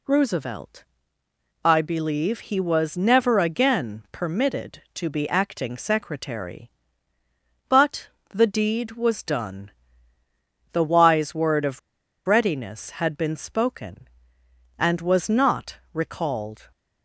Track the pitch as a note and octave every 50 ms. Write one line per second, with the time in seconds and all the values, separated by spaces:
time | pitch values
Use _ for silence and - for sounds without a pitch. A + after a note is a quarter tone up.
0 | _ - C#4 D4 C#4+ A#3 F#3+ D#3 C3 C3 A2 E2 A#1 _ _ - _ _ _ _
1 | _ _ _ _ _ _ _ _ _ _ _ _ _ E3 D#3+ D#3+ D#3 D#3 E3+ D#3+
2 | D#3+ D#3 D3 D3 D3+ G3 A#3 - - - G#3+ F#3+ F#3 E3+ E3 D#3+ D#3+ D3+ - F3+
3 | F#3 A3 B3 C4 B3 B3 A#3 G3+ E3+ E3+ D#3 - B3+ C#4 B3+ F3+ C3 A2 G2+ A2+
4 | - _ - - F3+ D#3+ E3 G3+ C4+ C#4 E3 A#2+ - - - - _ _ _ -
5 | F3 D#3+ D3 D3+ D3 - - F#3 G3 _ - - C3+ A#2 B2 A#2+ - - G#3+ A3
6 | - - D#3 C3+ - C#3+ A#2+ A2 F#2 F2 - - A#2 _ _ _ _ _ _ _
7 | _ _ _ _ _ _ _ _ _ _ _ _ _ _ C4 C4 C#4+ C#4+ - -
8 | - - _ _ _ _ - F#3+ A3+ G#3+ - G#3+ G#3+ G#3+ A3 A#3 A#3+ A3 A3+ A#3+
9 | A#3 A#3 A3 - - - D3+ B2 A2 G2 F#2+ G2 G2 G2 _ _ _ _ _ _
10 | _ _ _ _ _ _ _ _ _ _ _ _ _ _ - E3+ E3 D3+ E3+ E3+
11 | E3+ E3 D#3+ D#3 D3+ - - D#3+ D#3+ D#3+ D#3 D3+ C#3+ C#3 C3 - _ _ _ _
12 | _ _ _ _ _ F#3 G3+ A#3 - - D#3 C#3 A#2 G2 G#2+ - - - - -
13 | E3+ D#3+ D3+ - E3 D3+ D#3+ - - - _ A3 A#3 B3+ _ - A#2+ F2+ F2 -
14 | - _ _ _ _ _ _ _ _ _ _ _ _ _ _ - - E3+ E3+ E3
15 | E3 F3 F#3 F3+ - - G#3+ A#3+ C#4 B3 D3+ - - - - - _ _ - D#3
16 | D#3+ _ - - F3 D3+ C3 A2 G#2+ G#2+ A2 - - - _ _ _ _ _ _